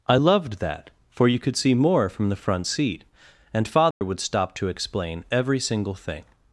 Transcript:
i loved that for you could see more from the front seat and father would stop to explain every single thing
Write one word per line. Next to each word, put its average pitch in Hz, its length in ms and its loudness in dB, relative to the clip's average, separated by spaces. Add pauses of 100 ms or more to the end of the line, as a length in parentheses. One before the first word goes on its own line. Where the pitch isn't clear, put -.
i 123 80 4
loved 147 460 2
that - 300 -6 (200)
for 123 180 4
you 120 100 2
could 120 180 -2
see 131 180 2
more 135 340 2
from 101 220 -2
the 101 120 -6
front 90 240 -2
seat 120 360 -4 (500)
and 110 140 0
father 160 380 2
would 92 160 -4
stop - 340 -2
to 95 140 -4
explain 87 640 -6
every 127 280 0
single 104 360 -2
thing 78 300 -10 (280)